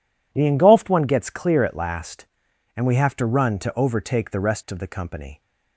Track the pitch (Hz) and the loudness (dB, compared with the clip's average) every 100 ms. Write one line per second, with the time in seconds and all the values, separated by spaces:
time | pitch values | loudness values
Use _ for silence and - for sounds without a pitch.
0 | _ _ _ 135 147 139 185 220 - 185 | _ _ _ -2 0 6 8 6 6 0
1 | 135 135 - - 180 156 107 76 85 85 | 2 0 -2 -6 0 2 2 -2 -6 -6
2 | - - - _ _ _ _ - 127 123 | -10 -18 -20 _ _ _ _ -4 0 2
3 | 139 - 117 131 127 101 104 - 135 113 | 0 0 -2 0 0 -2 -6 -2 -2 -2
4 | - 120 107 101 104 107 - 92 95 - | -2 -4 -2 -2 -2 -2 -8 -10 -10 -8
5 | 87 82 69 69 _ _ _ | -10 -10 -14 -18 _ _ _